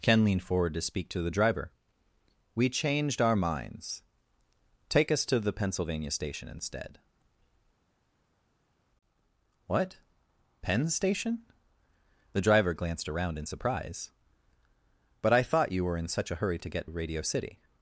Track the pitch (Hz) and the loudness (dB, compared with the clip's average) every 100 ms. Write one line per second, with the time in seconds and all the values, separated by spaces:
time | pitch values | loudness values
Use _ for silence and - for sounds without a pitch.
0 | - 113 107 95 - 90 87 80 - 98 | 4 6 6 2 2 2 2 0 -4 -6
1 | 87 92 85 98 110 76 - _ _ _ | -4 -4 -2 2 2 2 -6 _ _ _
2 | _ _ _ _ _ - 123 127 147 143 | _ _ _ _ _ 0 0 2 0 0
3 | 147 - 117 110 87 76 52 - - - | 0 2 4 4 2 0 -6 -12 -12 -14
4 | _ _ _ _ _ _ _ _ _ 147 | _ _ _ _ _ _ _ _ _ 2
5 | 156 151 - 123 104 - 98 95 80 78 | 4 0 2 2 2 0 -2 0 -2 -2
6 | 76 - 73 - - - - - - - | -4 -4 -6 -8 -10 -10 -10 -10 -12 -16
7 | _ _ _ _ _ _ _ _ _ _ | _ _ _ _ _ _ _ _ _ _
8 | _ _ _ _ _ _ _ _ _ _ | _ _ _ _ _ _ _ _ _ _
9 | _ _ _ _ _ _ - 101 185 - | _ _ _ _ _ _ -2 0 0 -6
10 | _ _ _ _ _ _ - 98 160 - | _ _ _ _ _ _ 0 0 0 0
11 | 190 202 226 233 - _ _ _ _ _ | 0 0 -2 -4 -8 _ _ _ _ _
12 | _ _ _ 98 98 107 92 80 85 82 | _ _ _ 0 6 6 4 0 -4 -4
13 | - 80 90 78 78 - 123 98 - - | -4 -4 -4 -4 -8 -4 -4 -4 -6 -12
14 | - _ _ _ _ _ _ _ _ _ | -16 _ _ _ _ _ _ _ _ _
15 | _ _ 107 123 123 160 147 92 90 85 | _ _ 4 4 4 0 0 0 0 -2
16 | 85 - - 82 101 85 - 85 - 85 | -2 -4 -4 -4 -2 -4 -6 -8 -6 -6
17 | 82 80 - 135 - - _ _ | -4 -4 -4 -4 -6 -14 _ _